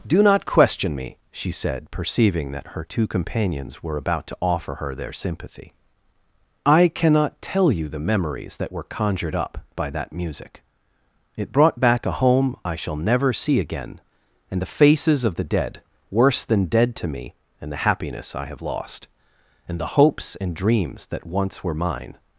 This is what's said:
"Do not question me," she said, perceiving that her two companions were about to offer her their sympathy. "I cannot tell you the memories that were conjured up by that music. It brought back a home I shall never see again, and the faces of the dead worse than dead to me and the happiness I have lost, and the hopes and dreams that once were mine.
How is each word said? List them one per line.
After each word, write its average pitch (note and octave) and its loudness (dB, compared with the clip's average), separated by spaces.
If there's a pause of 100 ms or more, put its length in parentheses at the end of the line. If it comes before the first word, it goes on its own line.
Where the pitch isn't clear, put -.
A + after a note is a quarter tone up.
"Do F3 6
not G3+ 6
question - 4
me," C2 -8 (120)
she - -6
said, C#2+ -4
perceiving E2+ 0
that C#2+ -10
her D#2+ -8
two A2+ -2
companions E2+ -2
were D#2 -4
about D2+ -2
to - -12
offer F2 -2
her C2+ -6
their C2 -8
sympathy. - -8 (920)
"I E3+ 6
cannot D3+ 2
tell F#3+ 2
you D#2+ 0
the D2 -6
memories D2+ -2
that F#2+ -6
were E2+ -6
conjured F#2 -2
up - -4 (160)
by D2 -4
that D2+ -6
music. E2+ -8 (720)
It - -6
brought D3 4
back A#2+ 2
a D#2+ -2
home C3 2
I E2+ -4
shall D#2+ -6
never A#2+ 0
see C#3 0
again, C#2 -6 (520)
and F#2 -2
the - -8
faces D3 6
of G2 2
the F#2 -4
dead D2+ -2 (300)
worse B2+ 4
than G2+ 2
dead A#2 2
to - -4
me C2 -8 (260)
and D2+ -8
the C#2+ -6
happiness C#2+ -2
I C#2 -6
have C#2+ -12
lost, C2 -8 (640)
and E2+ -4
the D#2 -6
hopes - 2
and F2+ -4
dreams F#2 0
that - -8
once F#2 -4
were E2 -2
mine. D2+ -4 (220)